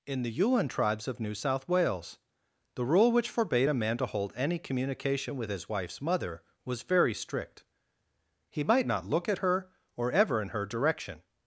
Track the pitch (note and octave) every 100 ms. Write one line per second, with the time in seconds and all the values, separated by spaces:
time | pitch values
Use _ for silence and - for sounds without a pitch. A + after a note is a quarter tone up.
0 | - C3+ A#2+ A#2 A3 B3+ D3 - A2 G#2+
1 | - A#2 G#2+ G#2+ C#3+ C3+ - F3+ D#3 F#2
2 | E2 - _ _ _ _ _ - B2 E3+
3 | A#3+ A#3 A#3 - G#3 B2 C#3+ C3+ A2 A#2+
4 | C3 G#2+ G2+ A2+ C#3+ F3 - B2+ C3+ C3
5 | C#3 C#3 - C#3 A2 G2 - G#2 F2+ -
6 | D3 F3+ G2 E2 _ _ - A#2+ - F3+
7 | C#3+ G#2 - C3 E2 - _ _ _ _
8 | _ _ _ _ _ - D3 B3 C3+ G2+
9 | F2+ D3+ F#3+ G3 F#3 F#3 F#3+ _ _ -
10 | A#2+ D3+ G3+ A2+ G2 A2 G2+ A#2 C#3+ -
11 | - D2+ _ _